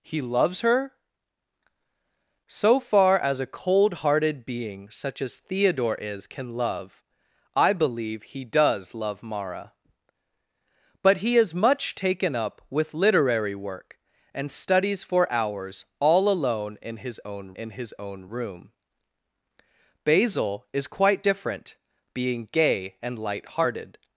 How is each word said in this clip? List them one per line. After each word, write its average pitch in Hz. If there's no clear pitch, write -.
"He 156
loves 131
her?" 254
"So 233
far 190
as 139
a 131
cold 196
hearted 151
being 107
such -
as 131
Theodore 156
is 104
can 123
love, 98
I 170
believe 117
he 135
does 120
love 107
Mara. 101
But 190
he 240
is 202
much 226
taken 185
up 110
with 151
literary 135
work, 98
and 139
studies 190
for 180
hours 104
all 180
alone 117
in 113
his 110
own 101
in 113
his 113
own 98
room. 101
Basil 147
is 139
quite 196
different, 190
being 123
gay 117
and 120
light 104
hearted." 101